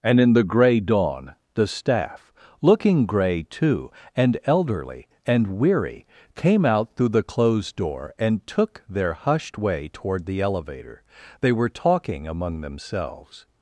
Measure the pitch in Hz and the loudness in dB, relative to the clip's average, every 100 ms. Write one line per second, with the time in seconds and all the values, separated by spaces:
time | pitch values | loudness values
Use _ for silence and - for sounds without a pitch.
0 | 113 123 123 117 95 113 123 117 95 107 | 4 4 6 6 4 4 4 4 2 0
1 | 82 67 65 - _ - 104 - - 117 | 0 -4 -14 -20 _ -2 -2 -2 -2 0
2 | 82 - _ _ - _ 151 214 208 170 | -2 -10 _ _ -20 _ 2 4 4 2
3 | 104 101 92 87 80 - 160 98 64 - | 2 0 0 -2 -6 -2 0 0 -4 -20
4 | - - 127 117 - 170 160 95 64 64 | -8 0 0 0 0 0 0 -6 -8 -16
5 | - _ - 120 104 95 147 180 76 58 | -20 _ 0 0 0 0 0 0 -4 -10
6 | _ _ _ - 165 208 143 107 113 - | _ _ _ -2 2 4 4 2 -2 -2
7 | 120 110 - - 117 110 98 - 85 67 | 0 0 -2 0 2 2 -4 -6 -6 -6
8 | 71 - 110 110 - - 220 - - 98 | -12 -4 -2 -2 -4 -2 -2 -4 -8 -2
9 | 90 82 - 156 - - 104 80 73 - | -2 -2 -2 -2 -4 -4 -4 -4 -8 -10
10 | 98 95 87 95 98 95 73 67 62 - | -6 -6 -6 -4 -2 -4 -8 -14 -16 -20
11 | _ - - - 131 117 117 - 175 180 | _ -20 -20 -2 0 2 -2 0 0 0
12 | - 78 78 82 87 80 73 71 - 104 | -2 -8 -8 -6 -6 -6 -10 -12 -8 -8
13 | 76 - - - _ _ | -8 -10 -20 -20 _ _